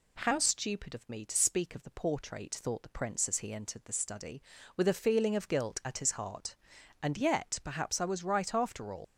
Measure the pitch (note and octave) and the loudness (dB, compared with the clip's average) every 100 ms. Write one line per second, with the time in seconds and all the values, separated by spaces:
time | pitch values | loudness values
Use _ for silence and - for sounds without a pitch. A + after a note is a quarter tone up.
0 | _ - - D4 - - G#3+ G3+ - A2+ | _ -2 2 4 2 2 -2 -2 -6 -10
1 | - A2+ G#2+ - - F#3 E3+ - - - | -8 -8 -2 2 4 2 -2 -8 -12 -2
2 | E3 D3 - G#2+ - - - A2+ - - | 0 0 -4 -8 -6 -4 -2 -4 -6 -6
3 | A#2+ G#2+ - - G#2+ G#2+ G#2 A2 - - | -4 0 0 0 -4 -6 -8 -10 -6 -4
4 | - G#2 E2+ C3 - - - - F#3 G3+ | -4 -6 -8 -10 -14 -20 -8 2 4 4
5 | A3+ A3+ A3 G#3+ - D3+ A2+ - C3 - | 4 6 4 2 2 2 2 -2 -4 -2
6 | C3+ - G2+ G2+ - - _ - - - | -2 -2 -6 -6 -10 -14 _ -20 -20 -4
7 | D3 D3 D4 D4+ - - - C#3+ - - | -2 2 4 2 0 -6 -4 -4 -2 0
8 | F3+ F#3 F3 G3+ F#3+ A3+ A#3+ - G#2 F#2 | 0 0 2 0 2 0 0 -2 -8 -8
9 | - | -10